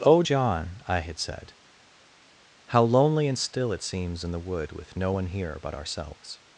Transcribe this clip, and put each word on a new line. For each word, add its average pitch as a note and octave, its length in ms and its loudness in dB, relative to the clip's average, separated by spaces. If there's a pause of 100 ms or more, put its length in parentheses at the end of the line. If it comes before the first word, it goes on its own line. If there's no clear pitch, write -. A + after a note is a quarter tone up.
"Oh, E3+ 200 8
John," G#2 640 0
I F2+ 140 2
had E2 180 -8
said, - 360 -10 (1160)
"how A#2+ 120 6
lonely C#3+ 460 4
and C3 100 -2
still B2+ 340 -4
it F2 120 -4
seems F2 400 -6
in E2+ 80 -4
the E2+ 80 -4
wood E2+ 320 -6
with - 260 -12
no F#2 160 0
one F#2+ 160 -2
here E2+ 340 -6
but - 140 -8
ourselves! - 640 -10 (180)